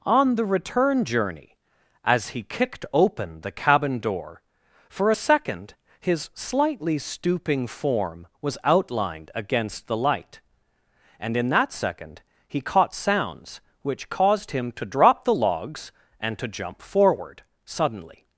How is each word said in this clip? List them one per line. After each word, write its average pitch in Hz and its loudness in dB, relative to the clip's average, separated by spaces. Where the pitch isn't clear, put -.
On 254 6
the 226 0
return 247 2
journey, 101 -2
as 120 2
he 120 -6
kicked - -4
open 101 2
the 98 -6
cabin 143 2
door, 87 -4
for 208 0
a 220 4
second 127 0
his 170 -2
slightly 247 -2
stooping 147 -2
form 92 -4
was 147 -4
outlined 104 0
against 110 -4
the 113 -2
light 117 -2
and 113 -4
in 120 0
that 214 0
second 82 -8
he 143 -6
caught - 2
sounds 135 -4
which 135 -6
caused 202 0
him 123 -4
to - -8
drop 139 4
the 240 2
logs 107 -2
and 110 -4
to 123 -6
jump 92 -10
forward, 160 2
suddenly. 107 -4